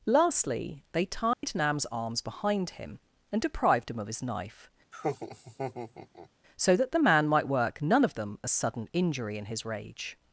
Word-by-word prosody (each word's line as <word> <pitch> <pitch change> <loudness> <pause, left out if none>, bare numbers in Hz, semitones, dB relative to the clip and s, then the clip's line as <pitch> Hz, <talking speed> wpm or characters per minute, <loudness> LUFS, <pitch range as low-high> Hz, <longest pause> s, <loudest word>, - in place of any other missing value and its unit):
Lastly, 260 - +3
they 165 +3 +1
tied 240 +8 -2
Nam's 150 -1 +1
arms 115 0 -2
behind 205 - -2
him - - -13 0.3
and 210 - +1
deprived 170 - +2
him 115 - -8
of 105 - -6
his 110 +4 -5
knife, 120 -3 -8 1.9
so 185 - +6
that 260 +6 +1
the 330 - +2
man 155 - +7
might 150 0 +3
work 125 -3 0
none 240 - +5
of 235 - +2
them 105 -2 -7
a 125 - -3
sudden 115 -2 0
injury 140 -12 -1
in 105 -1 -9
his 115 0 -5
rage. 110 - -8
145 Hz, 165 wpm, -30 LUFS, -, 1.9 s, man